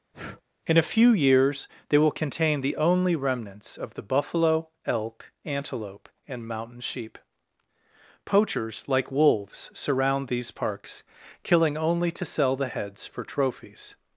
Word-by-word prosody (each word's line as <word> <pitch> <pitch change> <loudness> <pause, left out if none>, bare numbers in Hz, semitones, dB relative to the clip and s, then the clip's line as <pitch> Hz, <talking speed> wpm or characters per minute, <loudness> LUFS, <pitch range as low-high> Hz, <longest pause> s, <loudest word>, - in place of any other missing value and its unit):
In 165 0 +4
a - - +8
few 230 +8 +5
years 135 - +4 0.2
they 145 - +6
will 155 +1 +5
contain 155 -1 0
the 135 +2 -1
only 180 +3 +3
remnants 120 -8 -4
of - - -9
the - - -8
buffalo, 160 +6 +1 0.2
elk, 115 -1 -4
antelope 125 -9 -5 0.2
and 120 -4 -8
mountain 115 +2 -7
sheep. 115 -2 -5 1.1
Poachers, 155 - +1
like 130 0 0
wolves, 135 -8 +2
surround 135 0 0
these 125 -1 -2
parks, - - -5 0.4
killing 165 -3 +3
only 170 +2 +1
to 170 +2 -5
sell 140 -5 +2
the 135 0 -1
heads 100 -5 -6
for - - -8
trophies. 135 -3 -4
135 Hz, 135 wpm, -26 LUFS, 120-160 Hz, 1.1 s, a